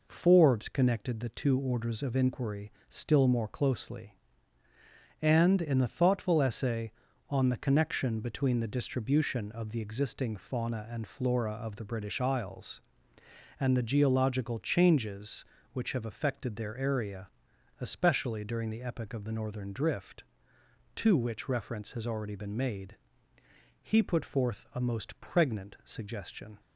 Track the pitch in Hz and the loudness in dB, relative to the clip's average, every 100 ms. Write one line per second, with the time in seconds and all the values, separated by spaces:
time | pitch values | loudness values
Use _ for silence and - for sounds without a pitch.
0 | _ - 180 180 151 113 - - 127 113 | _ 0 6 8 8 6 0 2 2 2
1 | - 113 117 - 143 131 135 120 117 110 | -4 -4 -6 -2 2 2 0 -2 -2 -2
2 | 131 127 127 127 117 101 104 _ _ - | -2 2 2 0 -6 -6 -10 _ _ -8
3 | - 147 131 123 107 - 139 127 - 107 | 2 6 6 4 0 0 0 0 -6 -12
4 | 101 _ _ _ _ _ _ _ - - | -12 _ _ _ _ _ _ _ -20 -20
5 | _ _ 156 160 175 190 151 131 127 - | _ _ 4 6 6 4 2 2 2 4
6 | 175 196 - 160 131 - 127 117 113 _ | 4 4 2 4 2 2 -2 -2 -6 _
7 | _ _ _ 139 127 123 - 143 156 - | _ _ _ 2 2 2 2 2 2 -2
8 | 127 110 113 - 135 120 113 123 - 123 | -2 -2 -4 -2 0 0 -2 -4 -4 -6
9 | 110 147 147 123 104 113 107 113 107 110 | 0 0 0 -4 -6 -8 -6 -6 -6 -4
10 | 139 - 120 104 - 123 117 113 107 117 | -4 -2 -4 -4 -4 -4 -2 -4 -6 -8
11 | 110 - 123 123 110 107 113 104 104 113 | -8 -2 0 0 -2 -4 -8 -8 -6 -6
12 | 101 - 131 135 95 92 - - _ _ | -4 -4 -2 -2 -4 -10 -14 -14 _ _
13 | _ _ - - - - 131 127 117 143 | _ _ -20 -20 -20 -2 2 2 2 2
14 | 139 131 131 127 120 113 - - 180 151 | 4 4 2 0 -4 -6 -2 4 6 6
15 | 110 98 104 - - _ _ 131 120 123 | 2 -10 -10 -10 -12 _ _ -8 -4 -4
16 | 110 - 147 - 123 107 107 113 135 135 | -6 -4 -4 -2 -6 -4 -6 -4 -2 -2
17 | 104 95 95 _ _ _ _ _ 120 - | -2 -8 -14 _ _ _ _ _ -10 0
18 | 175 - 131 110 107 117 113 110 123 117 | 2 2 -4 -4 -4 -4 -4 -6 -8 -8
19 | 107 113 104 113 107 104 98 95 156 107 | -8 -8 -6 -4 -4 -6 -8 -2 -2 -2
20 | - - _ _ _ _ _ _ _ - | -8 -20 _ _ _ _ _ _ _ 0
21 | 220 160 117 113 - 123 - 110 107 117 | 2 4 2 -6 -4 -4 -4 -8 -6 -6
22 | 113 110 104 101 104 107 131 98 98 - | -4 -4 -6 -8 -6 -4 -4 -6 -10 -18
23 | _ _ _ _ _ _ _ _ - 220 | _ _ _ _ _ _ _ _ 0 0
24 | 214 165 - 139 127 110 - 127 123 113 | 2 -2 0 -2 -2 -4 -10 -4 -2 -2
25 | - - - 175 147 107 98 - - - | -6 -14 -2 2 2 0 -8 -16 -12 -10
26 | 101 110 95 - 107 104 _ | -6 -8 -8 -14 -14 -16 _